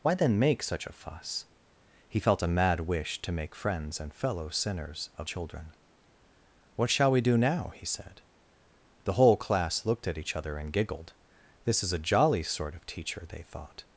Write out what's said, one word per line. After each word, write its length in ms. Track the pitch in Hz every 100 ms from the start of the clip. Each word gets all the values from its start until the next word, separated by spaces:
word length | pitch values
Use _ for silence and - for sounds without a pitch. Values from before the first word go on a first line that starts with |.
Why 140 | 151
then 240 | 180 147 104
make 240 | 139 135
such 240 | - 85 -
a 40 |
fuss? 540 | - - 82 - - - _ _ _ _ _ _
He 100 | 107
felt 240 | 107 101
a 40 | 85
mad 340 | 87 92 82
wish 400 | 80 85 76 -
to 100 | -
make 220 | 85 78
friends 460 | - 107 87 76 -
and 140 | 76
fellow 360 | - 135 90 78
sinners 600 | - 107 92 73 73 - -
of 100 |
children. 480 | 78 90 80 - 78 - _ _ _ _ _ _ _ _ _ -
"What 140 | 120
shall 200 | - 139
we 120 | 131
do 160 | 120 117
now?" 340 | 123 175 101
he 120 | - -
said. 360 | - - - _ _ _ _ _ _ _ _
The 100 | -
whole 240 | 92 127 104
class 480 | - 98 82 - 107
looked 200 | 117 92
at 120 | 78
each 180 | 78 82
other 220 | 76 73
and 160 | 76
giggled. 400 | 98 107 76 82 _ _ _ _ _
"This 180 | - 110
is 120 | 90
a 100 | 87
jolly 400 | 78 104 156 104
sort 300 | 80 - 76
of 120 | 82 -
teacher," 380 | - 80 - 85
they 140 | 82
thought. 420 | 82 - - - -